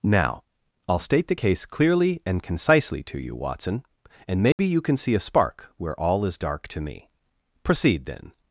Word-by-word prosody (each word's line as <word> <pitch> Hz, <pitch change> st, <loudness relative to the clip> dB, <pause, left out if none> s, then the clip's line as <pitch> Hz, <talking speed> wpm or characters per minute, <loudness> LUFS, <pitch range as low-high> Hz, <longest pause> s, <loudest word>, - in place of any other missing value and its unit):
Now, 100 Hz, -1 st, +2 dB, 0.4 s
I'll 90 Hz, -1 st, +1 dB
state 140 Hz, -, +2 dB
the 185 Hz, -, 0 dB
case 100 Hz, -, 0 dB
clearly 175 Hz, +2 st, +2 dB
and 90 Hz, -1 st, -2 dB
concisely 145 Hz, -, +3 dB
to 70 Hz, -, -10 dB
you, -, -, -9 dB
Watson, 95 Hz, -, -5 dB, 0.4 s
and 95 Hz, +1 st, -1 dB
maybe 155 Hz, +11 st, +4 dB
you 170 Hz, -3 st, +2 dB
can 150 Hz, -3 st, +1 dB
see 125 Hz, -4 st, +1 dB
a -, -, +3 dB
spark 95 Hz, -, 0 dB
where -, -, -7 dB
all 90 Hz, +5 st, +1 dB
is 90 Hz, -4 st, -2 dB
dark -, -, -6 dB
to -, -, -9 dB
me." 75 Hz, -1 st, -11 dB, 0.5 s
"Proceed, 65 Hz, -, +2 dB
then." -, -, -13 dB
105 Hz, 185 wpm, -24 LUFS, -, 0.5 s, maybe